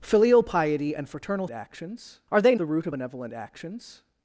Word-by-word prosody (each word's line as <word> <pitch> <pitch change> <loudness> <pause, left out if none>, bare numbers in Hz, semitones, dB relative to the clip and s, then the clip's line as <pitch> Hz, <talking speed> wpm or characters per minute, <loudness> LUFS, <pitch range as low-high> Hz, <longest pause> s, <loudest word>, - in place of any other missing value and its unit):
Filial 230 +2 +5
piety 150 -5 -2
and 145 -2 -9
fraternal 190 +6 -6
actions! 225 +7 -15
are 210 - +4
they 250 +2 +6
the 170 - -3
root 160 +2 -3
of 160 -4 -6
benevolent 125 -5 -9
actions?' 185 - -15
165 Hz, 170 wpm, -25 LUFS, 150-220 Hz, -, they